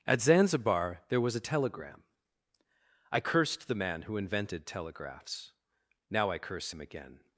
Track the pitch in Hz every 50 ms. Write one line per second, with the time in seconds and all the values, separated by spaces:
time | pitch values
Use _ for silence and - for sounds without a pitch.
0 | _ - 127 123 110 143 165 180 202 190 170 135 107 113 95 87 87 90 87 -
1 | _ _ 127 123 120 123 113 117 - - 151 151 135 117 - 85 73 71 80 78
2 | _ _ _ _ _ _ _ _ _ _ _ _ _ _ _ _ _ _ _ _
3 | _ _ - 120 - - - 165 160 - - - - - 120 101 95 90 85 82
4 | 82 - 107 104 98 92 107 104 104 101 92 82 - - - 95 82 82 80 -
5 | 76 69 65 - - - - - - - _ _ _ _ _ _ _ _ _ _
6 | _ _ 98 110 107 98 87 80 - - 95 80 - - 87 78 73 - - 82
7 | 67 65 64 - _ _ _